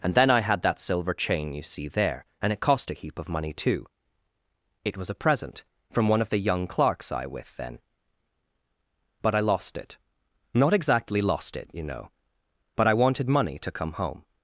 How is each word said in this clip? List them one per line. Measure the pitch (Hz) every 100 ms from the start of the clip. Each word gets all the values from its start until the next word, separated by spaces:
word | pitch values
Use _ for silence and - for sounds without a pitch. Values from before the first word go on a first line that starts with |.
And | 90
then | 90 135
I | 123
had | 107 98
that | 92 -
silver | - 90 87
chain | 87 - 85 76
you | 71
see | 73 - 73
there, | 104 95 65 - _
and | 104
it | 107
cost | - 135 -
a |
heap | - 78 -
of | 80
money, | 82 78
too; | - 131 85 - _ _ _ _ _ _ _ _ _
it | 107 98
was | 92
a |
present | 101 160 139 - - _ _ _
from | - 107
one | 107
of | 110
the | 104
young | 101 90 90
clerks | - 135 95 -
I | 64 67
with | 65 - -
then. | 62 60 _ _ _ _ _ _ _ _ _ _ _ _ _ _
But | 110 104
I |
lost | 107 95 - -
it. | - - _ _ _ _ _
Not | 117 143
exactly | 196 147 120 - 104
lost | 101 82 - -
it, | -
you | 82
know, | 76 62 52 _ _ _ _ _ _ -
but | 110
I |
wanted | 110 127 131 127
money | 143 95 69
to | -
come | - 80
home." | 78 85 - _ _